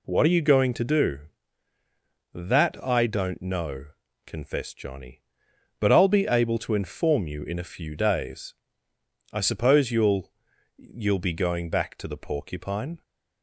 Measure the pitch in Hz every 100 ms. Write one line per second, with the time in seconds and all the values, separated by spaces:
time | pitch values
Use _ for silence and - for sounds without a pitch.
0 | - 90 143 175 147 135 131 123 135 156
1 | 104 69 73 _ _ _ _ _ _ _
2 | _ _ _ - 87 131 165 - 131 123
3 | 120 104 92 90 92 92 80 67 69 _
4 | _ _ - 80 71 73 - - 69 67
5 | 64 - _ _ _ _ _ _ 104 131
6 | 190 202 190 120 117 117 - 107 95 -
7 | 160 139 82 73 71 87 85 - 78 76
8 | 107 85 65 67 - _ _ _ _ _
9 | _ _ _ 107 - 110 120 147 123 113
10 | 107 98 - _ _ _ _ - - -
11 | 101 98 92 82 90 87 85 90 80 -
12 | 80 76 - 73 - 85 - 101 131 170
13 | _ _ _ _